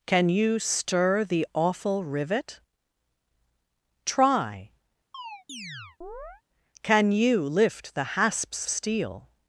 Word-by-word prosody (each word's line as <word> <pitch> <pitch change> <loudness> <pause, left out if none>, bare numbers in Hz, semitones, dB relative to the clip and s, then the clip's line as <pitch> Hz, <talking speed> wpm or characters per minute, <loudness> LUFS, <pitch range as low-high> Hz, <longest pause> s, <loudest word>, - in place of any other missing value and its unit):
can 180 -2 +3
you 220 +5 +1
stir 190 0 +1
the 175 -6 -2
awful 185 +4 -1
rivet? 145 - -5 1.5
Try! 225 - +1 2.1
can 215 -1 +4
you 225 -1 +3
lift 175 +11 0
the - - -5
hasps - - 0
steel? 215 -1 -4
195 Hz, 80 wpm, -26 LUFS, 175-220 Hz, 2.1 s, can